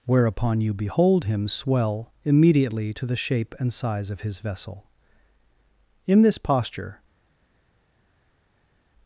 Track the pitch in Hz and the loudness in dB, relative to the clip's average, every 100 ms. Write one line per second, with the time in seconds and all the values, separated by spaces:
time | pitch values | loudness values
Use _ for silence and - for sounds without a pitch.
0 | - 127 117 - 120 113 107 101 104 - | 2 2 2 0 0 0 0 -2 -4 2
1 | 180 190 98 107 104 - 135 131 110 107 | 4 2 0 -2 -2 -4 -2 0 0 -4
2 | 117 _ 151 147 165 147 131 110 107 107 | -10 _ 2 6 6 4 2 -2 -6 -6
3 | 123 123 - 123 113 - 123 - 117 104 | -6 -6 -2 -4 -4 -4 -4 -4 -4 -4
4 | 101 101 110 95 110 92 - 95 _ _ | -6 -6 -8 -6 -8 -8 -12 -14 _ _
5 | _ _ _ _ _ _ _ _ _ _ | _ _ _ _ _ _ _ _ _ _
6 | - 202 220 - - 135 113 - 95 - | 2 6 6 2 -2 -2 -2 -10 -12 -16
7 | _ _ _ _ _ _ _ _ _ _ | _ _ _ _ _ _ _ _ _ _
8 | _ _ _ _ _ _ _ _ _ _ | _ _ _ _ _ _ _ _ _ _